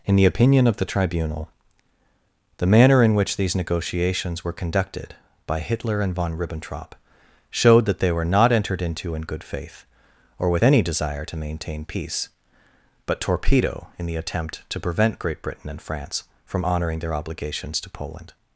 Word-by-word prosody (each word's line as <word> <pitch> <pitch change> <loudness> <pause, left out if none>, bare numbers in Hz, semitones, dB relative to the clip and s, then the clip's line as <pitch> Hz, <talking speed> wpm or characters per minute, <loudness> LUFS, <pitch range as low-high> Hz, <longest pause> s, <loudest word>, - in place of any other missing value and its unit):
In 100 - +3
the 95 0 +7
opinion 125 +7 +6
of 115 -4 +3
the 95 - -1
Tribunal, 80 -5 -2 1.1
the - - -2
manner 125 +6 +8
in 110 -1 +5
which 100 -2 +1
these 95 -2 0
negotiations 90 0 -2
were 85 - -4
conducted 95 +1 -4 0.3
by 80 +1 -2
Hitler 110 +3 -2
and 95 -3 -2
Von 85 -2 -3
Ribbentrop 80 -2 -8 0.6
showed 115 -1 +7
that 100 -3 -1
they 90 - +2
were 85 0 -1
not 100 +8 +5
entered 100 -5 +1
into 85 0 -4
in 80 - -5
good 80 -1 -8
faith - - -11 0.5
or 90 - +1
with 85 +6 +3
any 130 -2 +7
desire 75 -3 -3
to 80 - -9
maintain 75 0 -7
peace, - - -4 0.8
but - - -2
torpedo - - 0
in 85 - -6
the 85 -1 -4
attempt 80 0 -5
to - - -5
prevent 105 +5 +1
Great - - -4
Britain - - -9
and - - -10
France 75 -2 -6 0.2
from 90 -2 -4
honoring 85 -2 -1
their 80 -1 -4
obligations 75 -1 -5
to - - -12
Poland. - - -12
90 Hz, 170 wpm, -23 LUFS, 80-100 Hz, 1.1 s, manner